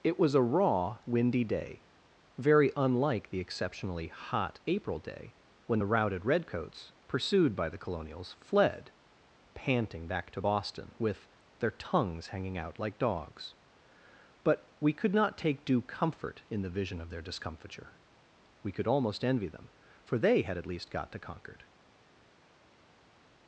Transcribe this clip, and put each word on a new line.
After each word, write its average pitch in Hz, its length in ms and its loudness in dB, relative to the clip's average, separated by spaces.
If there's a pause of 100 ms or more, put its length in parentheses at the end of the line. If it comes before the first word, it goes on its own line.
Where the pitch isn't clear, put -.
It 165 140 2
was 151 160 6
a 143 80 8
raw, 117 640 2
windy 120 380 4
day, 98 400 -4 (540)
very 147 380 6
unlike 131 540 2
the 95 100 -4
exceptionally 90 680 -4
hot - 580 -4
April 156 320 -4
day - 380 -12 (320)
when 113 120 2
the 101 100 0
routed 101 380 2
redcoats, - 680 -2 (160)
pursued 143 480 2
by 85 120 -2
the - 100 -8
Colonials, 80 520 -8
fled - 640 0 (600)
panting 113 520 -2
back 92 240 -4
to 98 120 -8
Boston, - 580 -2
with 107 300 -2 (320)
"their 113 100 0
tongues 95 580 -2
hanging 95 300 -6
out 82 220 -8
like 107 180 -6
dogs," 92 560 -4 (880)
but - 380 0
we 151 120 4
could 190 220 0
not 214 240 2
take 147 260 -2
due 123 180 4
comfort - 680 -4
in 104 140 -2
the 87 100 -6
vision 92 260 -2
of 82 100 -10
their 85 120 -8
discomfiture; - 800 -12 (640)
we 101 80 -4
could - 160 -2
almost 120 360 0
envy 120 240 0
them, - 220 -14 (340)
for - 140 -2
they 196 240 4
had 87 160 -4
at 82 80 -6
least 87 240 -8
got - 220 -6
to 104 80 -12
Concord. - 460 -14 (1800)